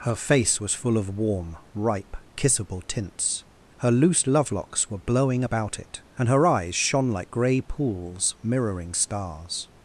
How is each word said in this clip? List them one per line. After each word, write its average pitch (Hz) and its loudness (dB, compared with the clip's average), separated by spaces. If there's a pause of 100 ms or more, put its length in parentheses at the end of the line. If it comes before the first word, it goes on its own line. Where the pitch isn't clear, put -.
Her 117 -2
face - 2
was 101 -2
full 120 0
of 98 -2
warm, 95 -2 (160)
ripe, 104 -2 (220)
kissable 104 0
tints, - -6 (360)
her 123 2
loose 151 4
lovelocks - 0
were 98 -8
blowing 127 2
about 110 -4
it, - -16 (160)
and 120 2
her 139 6
eyes 95 2
shone 131 2
like 95 -4
grey 127 2
pools 92 -4
mirroring 104 -2
stars. 87 -6 (160)